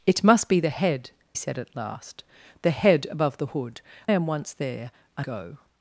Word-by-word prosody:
'It 190 Hz, +1 st, +4 dB
must 225 Hz, +1 st, +8 dB
be 190 Hz, -2 st, +5 dB
the 165 Hz, -1 st, +1 dB
head,' 150 Hz, -4 st, -1 dB, 0.2 s
said -, -, -4 dB
at -, -, -10 dB
last; -, -, -10 dB, 0.4 s
'the 170 Hz, -, +4 dB
head 170 Hz, -2 st, +5 dB
above 150 Hz, -4 st, 0 dB
the 150 Hz, -, -4 dB
hood; 125 Hz, -6 st, -7 dB, 0.3 s
am 180 Hz, -5 st, +3 dB
once 155 Hz, -2 st, -4 dB
there, 125 Hz, -3 st, -6 dB, 0.3 s
I 140 Hz, -, -3 dB
go.' 125 Hz, -8 st, -8 dB
155 Hz, 185 wpm, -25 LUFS, 130-180 Hz, 0.4 s, must